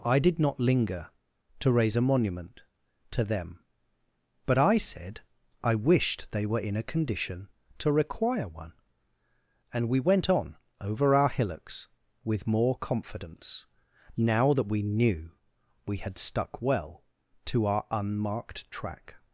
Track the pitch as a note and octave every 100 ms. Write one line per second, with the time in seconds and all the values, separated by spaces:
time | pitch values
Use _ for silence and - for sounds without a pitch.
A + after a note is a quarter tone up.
0 | A#2+ C3 D#3+ E3 D3+ - B2 C3 G#2+ F2+
1 | - _ _ _ _ - C3+ A#2+ A2 A#2
2 | B2+ C3+ G#2+ F2 E2+ - _ _ _ _
3 | _ - G#2+ G#2 E2+ F2 _ _ _ _
4 | _ _ _ _ - C3 D#3 A3+ - -
5 | F2+ - _ _ _ _ A#2+ A2+ A#2+ F3
6 | - - - G#2+ G#2 A2 G#2 G#2 - E3
7 | D3 G#2 - F#2 G2 _ _ - D3+ D3
8 | D3 - A3+ B3 G2+ E2 E2 _ _ _
9 | _ _ _ _ _ _ _ A#2+ A#2 C3
10 | C#3 F#3+ - F3 D2+ - _ _ G2 A2
11 | C#3 C#3 C#3+ - G#2+ E2 - - - _
12 | _ _ A2+ G#2+ - A2 B2 B2+ - A#2
13 | - - E2+ - - - - _ _ _
14 | - - A2+ A2 C3+ C3+ G#2 G#2+ G#2 G#2+
15 | A#2 E2+ E2 _ _ _ _ _ - G2+
16 | - F#2+ - - - - B2 B2 D2+ E2+
17 | _ _ _ _ - A#2+ G#2 G#2 - A2
18 | G2+ G#2 G#2 G#2+ - - - - F#2+ -
19 | - - _